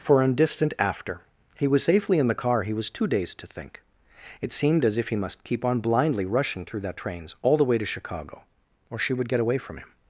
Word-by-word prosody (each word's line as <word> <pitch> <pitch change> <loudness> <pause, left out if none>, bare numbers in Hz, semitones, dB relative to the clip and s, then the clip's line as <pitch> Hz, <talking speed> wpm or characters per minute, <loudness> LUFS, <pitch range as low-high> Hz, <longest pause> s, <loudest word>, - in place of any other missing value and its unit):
For 140 -3 +5
an 130 0 +3
distant 155 +2 +2
after - - -2 0.4
he 140 - +2
was 140 0 +4
safely 190 0 +4
in 130 - +3
the 115 - +2
car 125 -2 0
he 105 +2 -5
was 110 0 -2
too - - -3
dazed - - -2
to - - -12
think. - - -15 0.6
It - - -4
seemed 150 -1 +4
as 110 -1 +2
if 120 - -1
he 110 - -2
must 95 -3 -5
keep 120 +1 -4
on 125 -1 +1
blindly 115 0 +1
rushing 100 -3 -1
through 110 -2 -8
that 95 -2 -8
trains 85 -5 -9
all - - +5
the 150 - +4
way 120 -4 +2
to 105 - -5
Chicago, - - -7 0.5
or - - -8
she 130 - 0
would 125 -2 -3
get 125 - +1
away 120 +3 +1
from 135 - -9
him. - - -16
125 Hz, 245 wpm, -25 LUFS, 110-140 Hz, 0.6 s, For